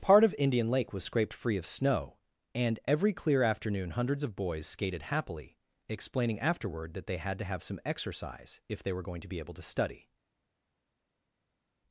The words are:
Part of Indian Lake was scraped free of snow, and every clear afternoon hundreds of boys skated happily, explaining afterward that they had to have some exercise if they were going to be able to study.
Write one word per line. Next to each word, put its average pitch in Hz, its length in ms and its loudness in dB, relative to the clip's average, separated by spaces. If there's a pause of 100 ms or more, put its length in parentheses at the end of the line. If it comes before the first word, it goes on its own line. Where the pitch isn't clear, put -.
Part 208 220 10
of 202 160 4
Indian 127 280 4
Lake 123 260 0
was 98 100 -2
scraped 113 280 0
free 110 260 0
of 85 80 -4
snow, 110 520 0 (380)
and 117 300 0
every 160 280 2
clear 139 300 2
afternoon 104 480 0
hundreds 123 320 0
of 113 120 -4
boys 82 300 -2
skated 90 380 -2
happily, 85 540 -6 (320)
explaining 113 500 -2
afterward 82 540 -4
that 90 140 -8
they 92 100 -2
had 95 220 -2
to 104 60 -4
have 92 200 -4
some - 200 -6
exercise - 840 -6
if 107 120 -4
they 95 120 -2
were 90 100 -4
going 87 220 -8
to 90 60 -12
be 87 120 -6
able 80 140 -8
to 82 80 -10
study. - 480 -2 (1800)